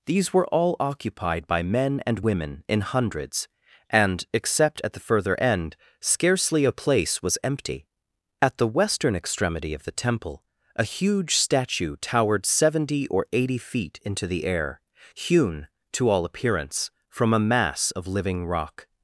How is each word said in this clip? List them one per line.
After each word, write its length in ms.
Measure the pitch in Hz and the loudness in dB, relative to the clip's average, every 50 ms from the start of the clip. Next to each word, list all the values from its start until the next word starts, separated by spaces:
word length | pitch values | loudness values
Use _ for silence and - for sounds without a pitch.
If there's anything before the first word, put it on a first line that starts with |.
| _ | _
These 280 | - 165 202 185 - - | 2 2 2 2 4 2
were 140 | 185 175 | 2 2
all 280 | - - 160 170 180 175 - | 4 2 2 2 2 2 0
occupied 680 | - 139 143 _ - 107 - - 92 87 82 82 76 | -2 -2 -2 _ -6 -8 -6 -4 -2 -2 -2 -2 0
by 140 | - 85 85 | 0 0 0
men 400 | 87 90 104 123 135 139 139 139 - | 2 2 0 0 2 0 -2 -2 0
and 200 | 120 113 101 101 | -2 -2 0 0
women 400 | 113 101 87 78 73 69 69 - | 0 0 0 -2 -4 -8 -10 -4
in 120 | - 107 107 | -2 0 0
hundreds, 680 | 98 - - 127 123 104 82 78 67 - - - - _ _ _ _ _ - _ _ _ | 0 0 -2 0 0 0 -2 -6 -8 -6 -6 -8 -8 _ _ _ _ _ -20 _ _ _
and, 360 | - 110 104 95 92 87 - _ | 4 4 4 4 2 -2 -4 _
except 480 | - 117 - - - - 156 151 _ - - | -4 -2 -2 -2 2 2 2 2 _ -4 -8
at 100 | 107 - | -8 -8
the 120 | 104 - | -10 -2
further 320 | - 117 107 90 98 92 - | 0 0 2 2 0 0 2
end, 360 | 113 127 107 92 82 80 - _ _ _ _ _ | 2 2 2 0 -2 -6 -8 _ _ _ _ _
scarcely 640 | - - - - - 175 190 185 - - 160 156 143 | -4 -4 0 2 2 2 2 2 0 0 2 4 2
a 80 | 127 | 2
place 500 | - - - 147 139 107 80 - - - | 2 0 0 2 2 2 2 0 -4 -2
was 160 | - 92 - - - | -2 -2 -2 -2 -2
empty. 420 | 131 143 139 _ - 67 67 - _ _ _ _ _ _ _ _ _ _ _ | -4 -4 -4 _ -8 -8 -8 -10 _ _ _ _ _ _ _ _ _ _ _
At 160 | 139 131 _ | 0 0 _
the 100 | - 123 | 0 0
western 460 | 110 110 156 202 214 - - - 135 101 | 0 2 0 0 0 0 0 0 0 0
extremity 580 | 85 - - - - 104 87 82 78 - 78 76 | 0 -4 -6 -4 -2 -2 -2 -2 -4 -6 -6 -8
of 100 | 73 - | -8 -8
the 80 | - | -10
temple 520 | - - - 120 120 110 - 82 71 - _ _ _ _ _ _ _ | -8 -2 -2 -2 -2 -2 -6 -10 -12 -12 _ _ _ _ _ _ _
a 80 | - 113 | -4 -4
huge 520 | - - - 185 202 208 196 175 147 - | -4 -2 -2 0 0 2 0 0 0 0
statue 640 | - - - 147 135 127 - - - 92 76 71 _ | 0 2 2 2 0 0 -2 -4 -4 -4 -4 -4 _
towered 460 | - - - 117 110 104 107 98 - | -8 -2 2 2 4 4 2 0 0
seventy 600 | - - - 151 156 156 160 151 135 147 143 139 | 0 2 4 4 4 4 0 -2 0 -2 -4 -2
or 180 | - - 95 - _ - | 0 0 -2 0 _ 0
eighty 240 | 123 127 131 127 | 0 0 0 -2
feet 420 | 117 - - - 123 95 73 - - _ | -6 -6 -4 -4 -4 -4 -4 -8 -10 _
into 200 | 104 101 - 104 | -6 -4 -4 -2
the 200 | 87 90 82 - | -2 -2 -2 0
air, 340 | 90 92 82 76 69 62 _ _ _ _ _ - - _ | 0 0 0 -2 -4 -6 _ _ _ _ _ -20 -20 _
hewn, 540 | - - - 170 170 139 95 78 76 76 - _ _ _ _ | -12 -2 2 4 4 4 2 -2 -6 -10 -14 _ _ _ _
to 160 | - - 127 | -4 0 2
all 160 | 113 101 92 85 | 4 4 2 2
appearance, 640 | 82 - - - 120 104 82 71 71 - - - - _ _ _ _ | -2 -6 -2 -2 0 0 0 -4 -6 -6 -8 -8 -8 _ _ _ _
from 240 | - - 120 113 113 | -2 0 2 4 4
a 60 | 110 | 4
mass 520 | 107 107 120 123 104 76 - - - - | 4 2 2 2 2 0 -2 -2 -4 -4
of 160 | - 95 87 | -4 -6 -6
living 380 | 92 95 101 90 98 92 90 87 | -4 -4 -2 -2 -2 -2 -2 -2
rock. 420 | 85 87 82 76 - _ - - _ _ _ | -2 -2 -4 -4 -6 _ -20 -20 _ _ _